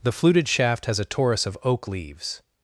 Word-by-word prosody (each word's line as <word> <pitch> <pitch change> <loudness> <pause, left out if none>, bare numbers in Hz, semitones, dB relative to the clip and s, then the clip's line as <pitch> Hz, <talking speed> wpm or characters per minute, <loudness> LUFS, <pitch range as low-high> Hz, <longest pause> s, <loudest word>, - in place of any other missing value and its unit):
The 120 - +1
fluted 170 +4 +4
shaft 120 -2 +1
has 110 -2 0
a 105 - -3
torus 120 +2 +1
of 100 -1 -7
oak 125 -4 -1
leaves. 90 -8 -8
120 Hz, 205 wpm, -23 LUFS, 100-130 Hz, -, fluted